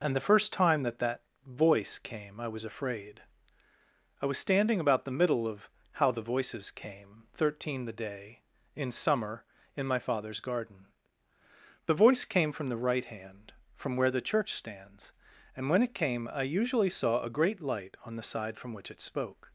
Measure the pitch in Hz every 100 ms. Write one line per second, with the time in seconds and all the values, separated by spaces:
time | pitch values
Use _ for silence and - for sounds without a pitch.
0 | 147 131 - 208 - - 180 151 127 -
1 | 120 117 _ _ 135 123 160 131 101 -
2 | - 113 101 104 117 110 107 - 135 113
3 | 101 104 - _ _ _ _ _ _ _
4 | _ _ 139 135 - 190 214 208 147 131
5 | - 131 175 131 113 104 - _ _ -
6 | 139 117 107 127 127 110 - - 107 98
7 | 101 107 - - 156 147 151 135 117 107
8 | 110 101 101 123 _ _ _ - 131 117
9 | - 135 107 113 _ _ _ - 135 127
10 | - 113 107 107 - 123 110 95 98 _
11 | _ _ _ _ _ - - _ - 156
12 | 226 254 - 185 156 - 139 117 123 127
13 | - 107 95 98 - - _ - 139 127
14 | 131 127 - 214 208 - - 98 98 101
15 | - _ - - - - 131 180 240 -
16 | 147 120 117 147 135 170 240 247 196 -
17 | 120 120 120 120 175 214 143 110 95 -
18 | 123 113 - 113 110 110 127 107 - 107
19 | - 147 113 98 -